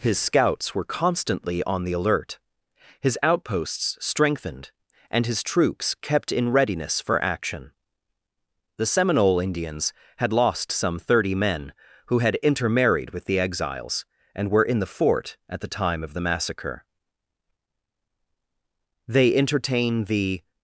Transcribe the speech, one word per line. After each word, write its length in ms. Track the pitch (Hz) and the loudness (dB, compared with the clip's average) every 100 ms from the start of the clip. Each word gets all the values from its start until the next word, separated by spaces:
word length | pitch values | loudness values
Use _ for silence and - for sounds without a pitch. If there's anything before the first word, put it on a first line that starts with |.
His 160 | 120 98 | 0 0
scouts 560 | - 139 117 - - | 2 2 2 0 -4
were 120 | 101 | -4
constantly 760 | - - 175 175 - 98 - 87 | -6 -2 0 0 -2 -2 -2 -2
on 200 | - 95 | -2 -2
the 80 | 87 | 0
alert, 480 | 87 95 95 - - _ _ _ _ - _ | 0 2 0 -2 -18 _ _ _ _ -20 _
his 180 | 135 120 | -2 0
outposts 760 | 151 170 - 95 78 - - - | 0 0 -2 -4 -4 -6 -8 -6
strengthened, 720 | - - 151 147 - 65 - _ _ _ _ | -8 0 2 0 -6 -10 -18 _ _ _ _
and 160 | 117 117 | -2 0
his 180 | 117 | -2
troops 500 | - 175 135 - - | -2 2 2 0 -8
kept 380 | - - 147 - | -8 -2 -2 0
in 220 | - 120 | -2 2
readiness 480 | 131 135 85 76 - | 4 2 -2 -4 -6
for 200 | - - | -2 0
action. 500 | 92 82 - 76 67 _ _ _ _ _ _ _ _ _ _ - | 0 -4 -6 -10 -14 _ _ _ _ _ _ _ _ _ _ -4
The 80 | 110 | 0
Seminole 560 | - 185 143 98 90 | 2 4 6 6 4
Indians 500 | 95 85 82 76 - _ _ - | 0 -4 -6 -6 -8 _ _ -4
had 160 | 120 | 0
lost 400 | 110 120 - - | 2 2 0 -8
some 280 | - 95 85 | -4 -2 -2
thirty 360 | - 120 98 95 | 2 2 2 0
men, 380 | 101 80 69 _ - - - | 0 -2 -8 _ -20 -20 -2
who 140 | 123 | 2
had 160 | 117 101 | 2 2
intermarried 760 | 147 139 117 120 127 82 64 | 0 2 2 2 4 2 -2
with 160 | 87 - | -8 -2
the 120 | 95 | 0
Exiles, 680 | 92 87 73 65 60 - - _ _ | 0 -2 -6 -6 -8 -10 -10 _ _
and 160 | - 101 | -6 2
were 140 | 107 | 4
in 160 | 110 120 | 4 2
the 60 | 95 | -2
fort 500 | - 151 78 - - - | 0 2 2 -2 -20 -12
at 100 | 92 | -10
the 80 | - | -8
time 340 | - 92 82 | -4 -2 -2
of 120 | 78 | -6
the 80 | 78 | -4
massacre. 640 | 87 85 - - 76 62 _ _ _ _ _ _ _ _ _ _ _ _ _ _ _ _ _ _ _ _ _ _ - | -2 -2 -4 -6 -8 -10 _ _ _ _ _ _ _ _ _ _ _ _ _ _ _ _ _ _ _ _ _ _ 0
They 300 | 123 127 135 | 4 4 4
entertain 680 | 139 147 - 123 120 117 101 | 2 0 0 0 0 0 0
the 360 | 104 95 92 _ _ | 0 0 -4 _ _